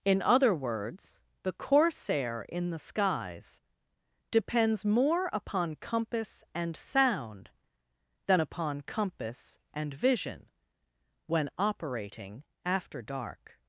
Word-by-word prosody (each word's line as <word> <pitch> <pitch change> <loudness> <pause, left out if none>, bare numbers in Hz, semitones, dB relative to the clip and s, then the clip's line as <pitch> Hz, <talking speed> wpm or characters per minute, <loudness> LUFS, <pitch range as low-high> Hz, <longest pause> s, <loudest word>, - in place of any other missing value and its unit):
In 195 0 +4
other 250 -1 +6
words, 120 - -5 0.2
the 185 - -1
corsair 150 - +2
in 175 0 -2
the 165 - -5
skies 155 - -2 0.7
depends 225 -1 +3
more 290 - +3
upon 180 -6 -2
compass 230 +2 -3
and 170 -1 -2
sound 180 - +1 0.8
than 185 -3 +6
upon 150 -2 -2
compass 175 - -5 0.2
and 150 -1 -4
vision 245 - 0 0.8
when 160 -3 +1
operating 125 - -3 0.2
after 180 -8 -2
dark. 130 +1 -8
175 Hz, 100 wpm, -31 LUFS, 140-220 Hz, 0.8 s, other